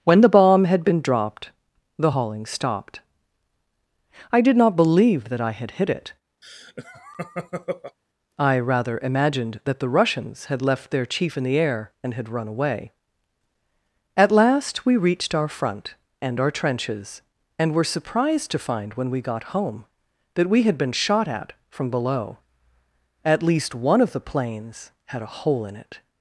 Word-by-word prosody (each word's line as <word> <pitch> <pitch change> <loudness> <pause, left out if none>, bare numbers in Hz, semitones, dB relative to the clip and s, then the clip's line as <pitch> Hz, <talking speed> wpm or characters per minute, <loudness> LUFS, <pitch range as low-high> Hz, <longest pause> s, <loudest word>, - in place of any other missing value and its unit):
When 170 +4 +8
the 245 - +9
bomb 190 -2 +8
had 185 -1 +2
been 170 -2 +3
dropped 115 -7 -2 0.5
the 160 0 +3
hauling 110 -6 -3
stopped. - - -5 1.3
I 235 - +5
did 265 +1 +5
not 225 -6 +5
believe 165 - +4
that 120 -1 -4
I 115 -1 -1
had 115 +1 -10
hit 195 +2 -2
it. 435 -2 -5 2.2
I 135 -3 +3
rather 120 -2 -1
imagined 130 -4 -1
that 135 -1 -3
the 130 - -3
Russians 215 - 0
had 135 -2 -5
left 135 -1 -1
their 130 -4 -1
chief 160 +3 -3
in 135 - -3
the 130 +3 0
air 125 -9 -1
and 125 -1 -5
had 120 -2 -8
run 115 -1 -7
away. 130 0 -4 1.3
At 200 +2 +8
last 250 +7 +3
we 250 -1 +5
reached 175 -3 0
our 150 -1 0
front 125 -9 -7 0.3
and 130 -3 -4
our 135 +3 +1
trenches 120 -9 -5 0.4
and 160 -1 0
were 165 -1 +2
surprised 280 - -2
to - - -1
find 105 -3 -6
when 130 0 -4
we 130 0 -4
got 120 +7 -7
home 115 - -4 0.5
that 175 +1 +1
we 235 +3 +5
had 210 -2 +2
been 140 -4 -2
shot 210 - +1
at - - -8 0.2
from 135 -4 -6
below. 125 -4 -4 0.8
At 155 +1 +2
least 165 -5 0
one 145 - +3
of 230 - +2
the - - -5
planes 115 -5 -7
had - - -9
a - - -13
hole 140 -8 -2
in 100 +1 -13
it. - - -19
140 Hz, 165 wpm, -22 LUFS, 120-185 Hz, 2.2 s, the